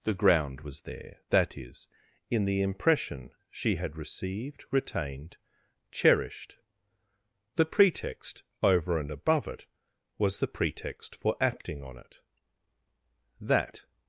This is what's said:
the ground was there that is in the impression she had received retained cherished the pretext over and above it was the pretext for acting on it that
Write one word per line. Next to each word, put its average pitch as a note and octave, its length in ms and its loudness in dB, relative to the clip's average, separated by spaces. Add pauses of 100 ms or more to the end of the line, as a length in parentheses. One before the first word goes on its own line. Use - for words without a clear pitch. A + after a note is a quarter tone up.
the A2 120 0
ground D#2 460 4
was C#2+ 220 -10
there - 380 -12 (100)
that F#2 280 2
is - 300 -12 (420)
in G#2+ 160 2
the G2 160 2
impression G2 680 0 (180)
she G#2 260 -2
had D#2+ 220 -4
received F#2+ 760 -6
retained D2+ 640 -4 (560)
cherished - 680 0 (960)
the D#3+ 100 2
pretext - 760 0 (200)
over F2+ 340 4
and D2 140 -4
above C#3 340 0
it - 200 -10 (520)
was G2+ 200 2
the - 100 0
pretext - 680 -6
for - 280 0
acting D#2+ 380 -4
on C2 160 -10
it - 240 -20 (1200)
that G#2+ 440 0 (220)